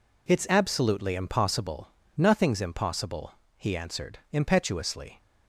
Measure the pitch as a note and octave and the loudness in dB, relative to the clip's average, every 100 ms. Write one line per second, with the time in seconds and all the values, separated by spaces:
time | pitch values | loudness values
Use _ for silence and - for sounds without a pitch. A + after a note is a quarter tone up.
0 | _ _ - F3+ - F#3+ F#3+ - A#2 G2 | _ _ 0 2 4 2 2 0 2 2
1 | G2 F2+ F#2 - G2 - F#2 D2+ - _ | -2 -2 0 0 2 0 -4 -8 -12 _
2 | _ - F#3 G#3+ E3 G2+ F#2 - F#2 - | _ 2 4 4 2 2 -4 -2 -4 -4
3 | F2+ D#2+ - _ _ _ A2 F2 E2+ - | -6 -8 -10 _ _ _ -4 -4 -6 -8
4 | - - _ D3 D3 F#3 - F2 - - | -10 -14 _ -2 4 2 2 -4 -4 -8
5 | C#2 - _ _ | -14 -18 _ _